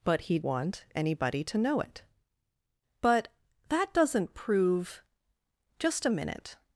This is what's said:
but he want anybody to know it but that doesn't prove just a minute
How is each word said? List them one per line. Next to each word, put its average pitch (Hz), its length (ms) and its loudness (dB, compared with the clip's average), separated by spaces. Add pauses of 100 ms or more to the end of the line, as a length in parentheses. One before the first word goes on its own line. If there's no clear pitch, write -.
but 165 180 0
he 165 220 0
want 135 420 -4 (100)
anybody 147 480 0
to 214 160 -4
know 269 220 0
it - 240 -10 (960)
but 233 260 4 (400)
that 359 260 -2
doesn't 262 400 2
prove 180 720 0 (760)
just - 260 -2
a 254 60 2
minute - 460 -6 (180)